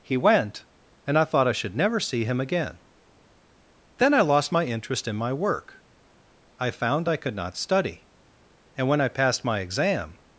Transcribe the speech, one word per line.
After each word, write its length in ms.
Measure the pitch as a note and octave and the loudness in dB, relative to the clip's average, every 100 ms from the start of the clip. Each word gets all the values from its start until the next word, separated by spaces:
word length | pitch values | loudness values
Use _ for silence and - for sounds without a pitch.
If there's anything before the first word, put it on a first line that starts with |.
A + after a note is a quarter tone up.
He 160 | - D#3+ | -2 2
went, 480 | F3 G#3+ G#2 - - _ _ _ | 4 4 0 -8 -20 _ _ _
and 120 | - D3+ | 0 2
I 80 | |
thought 220 | D#3 C#3+ B2+ | 4 2 2
I 100 | G#2+ | 0
should 180 | G#2 | -4
never 240 | G#2 G3+ A3+ | -2 -2 -2
see 260 | - A#2+ | -2 -2
him 140 | A#2 B2+ | -2 -2
again. 400 | C3+ F3 C3 - _ _ _ _ _ _ _ _ _ _ _ - | -2 -4 -4 -10 _ _ _ _ _ _ _ _ _ _ _ 0
Then 160 | C4+ | 4
I 80 | C#4+ | 4
lost 320 | E3 C#3+ - | 4 4 2
my 140 | E3+ | -2
interest 420 | D3+ A2+ - C3 - | 0 -4 -4 -6 -4
in 80 | |
my 180 | G#2+ A#2+ | -4 -4
work. 500 | C#3 G3+ D3+ - - _ _ _ _ _ _ _ _ | -2 -2 -4 -8 -20 _ _ _ _ _ _ _ _
I 140 | B2 | -6
found 360 | - A#2 D3 E3+ | -2 -2 0 -2
I 100 | D#3+ | -2
could 180 | - | -4
not 220 | G2+ A2 - | -6 -8 -8
study; 500 | - F#3+ C#3 D#2+ _ _ _ _ _ _ _ - | 0 0 0 -8 _ _ _ _ _ _ _ -4
and 100 | C3 | 0
when 140 | D3 | 2
I 80 | C3 | 0
passed 340 | - C3+ A#2+ | 2 0 0
my 160 | B2 G#2+ | -2 -2
exam. 640 | F#2 G#2 F3+ D#3 D#2+ - _ | -4 -2 -2 -2 -6 -14 _